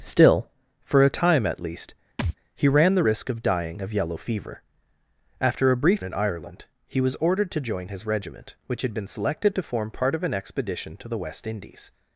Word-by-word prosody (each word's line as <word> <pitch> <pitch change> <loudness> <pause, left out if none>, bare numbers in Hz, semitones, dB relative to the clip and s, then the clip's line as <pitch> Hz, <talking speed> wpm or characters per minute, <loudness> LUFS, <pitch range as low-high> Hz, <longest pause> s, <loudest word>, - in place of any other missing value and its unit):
Still, - - +7 0.3
for 135 -1 +5
a 140 - +6
time 160 -9 +3
at - - -2
least, - - -7 0.6
he 140 - +3
ran 155 +7 +6
the 180 - +4
risk 110 -4 +1
of 115 -2 -4
dying 85 0 -1
of 95 +3 -6
yellow 85 -5 -1
fever. 105 +4 -6 0.8
After 130 -1 +3
a - - +1
brief 180 +11 +3
in 95 - -7
Ireland 95 -6 -4 0.2
he - - -3
was 130 0 +2
ordered 185 +4 +1
to 155 - -2
join 100 -8 -5
his 100 +2 -9
regiment, 110 -1 -5
which 120 -2 -3
had 125 -5 -3
been 105 -3 -4
selected 195 - 0
to 190 - -1
form 110 -5 -4
part 130 +5 -1
of 160 - -3
an 180 - -1
expedition 95 - -5
to 115 - -13
the 115 -2 -3
West 85 +4 -7
Indies. 110 -2 -9
115 Hz, 200 wpm, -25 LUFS, 100-145 Hz, 0.8 s, Still